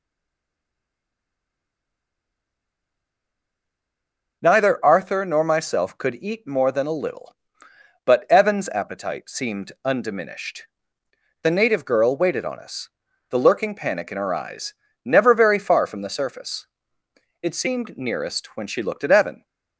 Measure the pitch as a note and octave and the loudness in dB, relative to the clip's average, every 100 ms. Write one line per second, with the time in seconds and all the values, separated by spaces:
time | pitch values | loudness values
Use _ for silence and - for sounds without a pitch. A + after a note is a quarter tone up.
0 | _ _ _ _ _ _ _ _ _ _ | _ _ _ _ _ _ _ _ _ _
1 | _ _ _ _ _ _ _ _ _ _ | _ _ _ _ _ _ _ _ _ _
2 | _ _ _ _ _ _ _ _ _ _ | _ _ _ _ _ _ _ _ _ _
3 | _ _ _ _ _ _ _ _ _ _ | _ _ _ _ _ _ _ _ _ _
4 | _ _ _ _ D#3+ G#3+ G3+ - C#3+ E3+ | _ _ _ _ 2 4 2 4 4 4
5 | F#3+ G3 F#3+ D3+ D#3+ D#3+ - G2 F#2 - | 2 -4 0 0 0 -2 0 -2 -2 -2
6 | C3 A#2+ G3 A3 C#3 C3+ C3 C3 C#3+ D#3+ | -6 -4 -8 -8 -6 0 0 0 -4 -4
7 | F#2+ - - _ _ _ - _ _ _ | -6 -8 -20 _ _ _ -20 _ _ _
8 | - B2 - F3 G3+ G3+ F#3 G#2 F#2 F#2+ | 2 2 6 6 6 0 -4 -6 -6 -8
9 | G2 D2 - - B2 G2+ F#2 - C3+ C3 | -8 -8 -10 -8 -6 -6 -10 -8 -4 -4
10 | G#2+ G2 D2 G#1 - - - _ _ _ | -6 -8 -10 -12 -14 -16 -20 _ _ _
11 | _ _ _ _ D#3+ F3 A3+ G3+ C3 A2+ | _ _ _ _ -2 2 2 0 0 2
12 | A#2 C3+ F3+ C3 D#2+ B1+ - - - _ | 2 2 0 0 -6 -10 -14 -14 -14 _
13 | _ _ _ B2+ C#3 G3 G#3+ G#3 C#3+ F2 | _ _ _ 4 6 4 -4 -6 -6 -6
14 | E2+ G2 G2 E2 A#1 G#1 - _ _ _ | -6 -6 -2 -4 -6 -12 -14 _ _ _
15 | A#2 D#3 B3 A3+ G#3+ G#3 F#3 D#3 F#2 G#2 | 2 4 6 4 4 2 2 2 2 -6
16 | G2 - C3 - - - _ _ _ _ | -8 -6 -6 -6 -12 -14 _ _ _ _
17 | _ _ _ _ E3+ E3 B3+ B3+ A3+ - | _ _ _ _ -6 -4 -4 -4 -6 -8
18 | B2+ F2 D#2+ - - - G2+ - F#2+ - | -4 -4 -4 -8 -10 -12 -8 -6 -6 -4
19 | C#3+ G3+ G#2+ C2+ _ _ _ | 4 4 4 -8 _ _ _